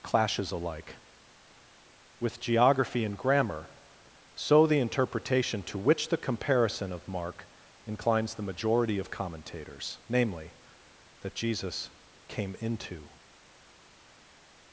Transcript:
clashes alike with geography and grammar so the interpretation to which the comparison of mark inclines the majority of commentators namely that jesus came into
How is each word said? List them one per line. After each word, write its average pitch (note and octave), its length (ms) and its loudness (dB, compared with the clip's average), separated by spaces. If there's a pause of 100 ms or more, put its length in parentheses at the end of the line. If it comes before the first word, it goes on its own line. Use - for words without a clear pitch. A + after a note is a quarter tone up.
clashes G#2+ 480 2
alike E2+ 440 -6 (1200)
with A#2 200 -2
geography B2 640 4
and G2+ 120 -4
grammar B2 520 2 (640)
so D#3 300 6
the D#3 140 4
interpretation A#2+ 840 0
to - 140 -8
which A#2 320 2
the E3+ 80 2
comparison A#2 760 0
of F2+ 160 -8
mark F2 380 -6 (400)
inclines A2 500 0
the - 60 -8
majority A2 560 0
of F#2+ 140 -4
commentators D#2 880 -8 (100)
namely G2+ 440 0 (680)
that - 140 -6
jesus G#2+ 560 -4 (360)
came G2 320 -6
into G#2+ 520 -6 (1600)